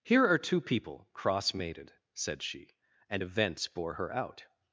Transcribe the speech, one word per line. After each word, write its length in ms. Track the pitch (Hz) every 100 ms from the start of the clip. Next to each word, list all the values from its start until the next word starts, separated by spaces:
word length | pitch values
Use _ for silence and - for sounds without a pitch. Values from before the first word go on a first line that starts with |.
"Here 220 | - 247
are 120 | 226 160
two 240 | - 180
people 480 | - 113 82 69 _
cross 400 | - - 95 -
mated," 400 | 95 85 78 71 _ _
said 280 | - - 73
she, 300 | - 69 71 _ _ _ _
and 140 | 101
events 460 | 92 95 104 78 -
bore 280 | - 85
her 180 | 82 87
out. 320 | 127 101 - - _ _